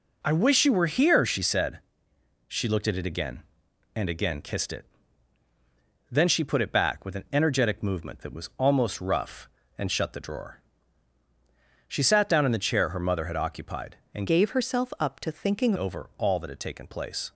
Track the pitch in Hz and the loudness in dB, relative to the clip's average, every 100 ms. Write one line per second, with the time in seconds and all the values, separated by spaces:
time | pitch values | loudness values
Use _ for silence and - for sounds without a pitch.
0 | _ _ 147 160 247 277 294 196 170 - | _ _ 0 4 4 4 4 4 2 2
1 | 302 285 120 - 90 98 76 - _ _ | 4 4 2 -2 0 0 -2 -6 _ _
2 | _ _ _ _ _ - 110 107 107 92 | _ _ _ _ _ -4 0 0 0 -2
3 | 90 92 71 60 - _ _ _ _ 113 | -4 -4 -6 -8 -18 _ _ _ _ -4
4 | 95 82 95 76 - 98 - 71 - _ | -4 0 -2 -2 -6 -6 -6 -8 -14 _
5 | _ _ _ _ _ _ _ _ _ _ | _ _ _ _ _ _ _ _ _ _
6 | _ 123 175 - 143 135 101 104 82 - | _ 2 2 2 0 0 2 2 2 -2
7 | 98 95 - 143 156 135 113 101 101 92 | -8 -8 -2 0 2 2 0 0 -2 -4
8 | 82 - - 71 - - 135 139 113 - | -6 -12 -12 -12 -14 0 2 4 0 -2
9 | 92 82 52 - - _ _ - 98 - | -2 -2 -2 -14 -20 _ _ -6 -4 -2
10 | 82 - - 69 50 - _ _ _ _ | -4 -4 -10 -10 -10 -18 _ _ _ _
11 | _ _ _ _ _ _ _ _ _ - | _ _ _ _ _ _ _ _ _ 0
12 | 135 214 202 156 139 113 - 110 82 90 | 4 4 4 4 4 2 2 2 0 0
13 | 90 87 80 80 80 - 76 67 53 - | 0 0 0 -2 -4 -6 -10 -10 -10 -16
14 | _ - 101 165 214 262 226 247 247 - | _ -8 0 2 2 0 -2 -2 -4 -4
15 | 156 - - - 196 202 247 202 95 90 | -4 -4 -8 -4 -2 0 0 0 -2 -4
16 | - - 107 92 80 67 80 76 - 85 | -10 -2 0 0 -2 -8 -8 -10 -10 -8
17 | 65 - - | -8 -8 -10